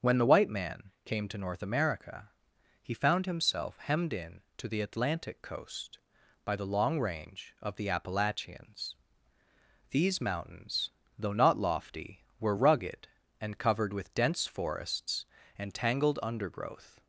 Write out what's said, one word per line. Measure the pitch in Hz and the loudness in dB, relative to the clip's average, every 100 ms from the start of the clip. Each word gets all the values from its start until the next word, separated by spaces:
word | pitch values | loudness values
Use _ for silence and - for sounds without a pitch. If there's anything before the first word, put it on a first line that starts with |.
When | 123 123 | 4 4
the | |
white | 123 165 214 | 8 8 6
man | 104 87 - - _ | 0 -4 -6 -14 _
came | - 110 104 | -4 -2 -2
to | 101 | -4
North | 92 90 | -4 -4
America, | 98 120 156 117 - - 104 _ _ _ _ _ | -2 0 0 -2 -8 -14 -16 _ _ _ _ _
he | - | -8
found | 117 139 180 185 | 2 4 4 0
himself | 170 - 87 - - | 0 0 0 -4 -6
hemmed | - 156 170 | 0 0 2
in | 95 85 90 _ - | -2 -4 -12 _ -10
to | 110 | -4
the | 107 | -2
Atlantic | 104 113 127 165 - - | -2 0 0 0 -6 -12
coast | - 82 - - - - _ _ _ _ | -10 -10 -8 -12 -12 -16 _ _ _ _
by | - | -4
the | 101 98 | -2 0
long | 101 117 160 | 2 2 2
range | 107 80 82 95 - _ | -2 -4 -10 -14 -18 _
of | 107 | -8
the | 101 101 | -4 -2
Appalachians. | 87 - 95 104 - - - - - - - _ _ _ _ _ _ _ _ _ | -2 0 2 2 0 -10 -16 -18 -12 -12 -12 _ _ _ _ _ _ _ _ _
These | 135 185 185 | 0 0 0
mountains, | 110 87 - 87 - - - _ _ - | -2 -2 -6 -16 -8 -6 -6 _ _ -4
though | 104 | -2
not | 104 143 - | 6 6 6
lofty, | 95 78 - 85 80 98 _ _ | 2 0 -4 -12 -12 -16 _ _
were | 107 | 0
rugged | 101 135 143 92 - - _ _ _ | 4 6 6 0 -10 -18 _ _ _
and | 107 104 | -8 0
covered | 120 107 104 | 2 2 0
with | 101 92 | -2 -4
dense | - 127 175 - | 0 0 0 -4
forests | - 82 80 - - - - - - - - | -2 -2 -2 -4 -6 -6 -8 -10 -20 -20 -10
and | 101 | -8
tangled | - 117 135 147 143 | -2 0 2 2 2
undergrowth. | 110 117 95 - - - - - | -4 -2 -4 -6 -10 -10 -18 -20